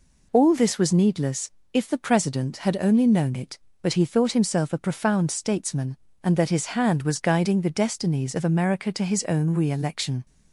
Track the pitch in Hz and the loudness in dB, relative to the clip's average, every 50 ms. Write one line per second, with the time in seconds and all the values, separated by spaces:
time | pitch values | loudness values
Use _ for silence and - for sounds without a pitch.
0 | _ _ _ _ _ _ - 240 277 320 330 254 240 202 - - 185 160 175 175 | _ _ _ _ _ _ 4 6 6 6 6 4 2 0 2 0 0 2 4 4
1 | 196 214 196 - 143 135 135 - - - _ - _ _ - 254 233 - 302 262 | 4 2 0 0 -4 -4 -4 -6 -10 -12 _ -20 _ _ -4 -4 -2 -2 -6 -6
2 | - - 240 214 - 151 135 131 131 135 - - - 196 175 - 180 196 214 233 | 0 2 2 2 2 -2 -4 -2 -4 -4 -6 -4 -2 -2 -2 0 2 2 4 4
3 | 254 240 214 180 147 131 127 127 - _ - - - - _ _ - 175 - 180 | 4 4 4 2 2 0 -2 -6 -8 _ -16 -20 -20 -20 _ _ -4 -2 2 2
4 | 175 - - 226 240 240 - 247 202 - - 175 156 - - 160 - 190 170 - | 0 2 2 0 0 2 2 0 0 2 0 -2 0 -2 -4 -4 -4 -6 -6 -2
5 | - 214 208 196 170 156 - - - - 208 185 - - - 139 131 131 135 _ | -2 0 0 2 0 -2 -4 -6 -4 -4 -4 -4 -4 -6 -6 -6 -6 -6 -8 _
6 | - - - _ - 185 175 170 165 156 180 151 - - - 233 247 226 175 143 | -18 -20 -20 _ -2 0 2 2 2 0 0 -2 -2 -4 -4 0 0 2 0 0
7 | 131 151 147 - - 175 165 170 175 202 196 196 175 175 156 - 214 226 - - | 0 -2 -4 0 0 0 2 2 2 0 0 0 0 -2 -2 0 -2 -2 -2 -4
8 | - 175 151 139 131 131 - 180 160 170 165 170 175 185 190 185 - 214 196 - | -2 -2 0 0 -2 -4 -4 -2 0 0 2 2 2 0 -2 -2 -4 -8 -4 -4
9 | 196 180 208 202 - - 170 156 151 165 165 170 160 147 139 143 143 147 - - | -4 -2 -2 -4 -2 -2 -2 0 0 0 0 0 0 0 -2 -2 -4 -6 -6 -6
10 | - - 131 127 131 _ _ _ _ _ | -6 -4 -6 -6 -6 _ _ _ _ _